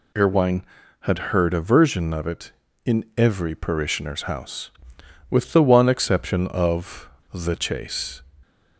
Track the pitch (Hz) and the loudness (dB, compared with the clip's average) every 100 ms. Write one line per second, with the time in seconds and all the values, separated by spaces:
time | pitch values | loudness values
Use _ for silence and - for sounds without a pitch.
0 | _ 104 98 98 92 90 - - _ _ | _ 0 2 4 2 -2 -6 -20 _ _
1 | - 90 - 101 87 85 87 131 160 92 | -2 -2 0 2 2 0 4 4 4 0
2 | 82 80 80 85 - _ _ _ - 113 | -4 -4 -6 -8 -14 _ _ _ -2 -2
3 | - - 120 95 82 78 - 80 78 - | -2 2 2 2 -4 -4 -4 -2 -2 -4
4 | 73 73 - 71 - - - _ - - | -6 -8 -8 -8 -10 -14 -14 _ -20 -20
5 | - - - 123 - 170 139 123 123 127 | -20 -20 -2 -2 2 2 6 6 6 0
6 | - 95 - 92 92 90 87 85 92 - | 0 -2 0 -2 -2 0 0 -2 -6 -16
7 | - _ _ 92 85 82 - 65 55 - | -20 _ _ -6 -4 -4 -6 -8 -8 -10
8 | - - - - _ _ _ | -10 -14 -20 -20 _ _ _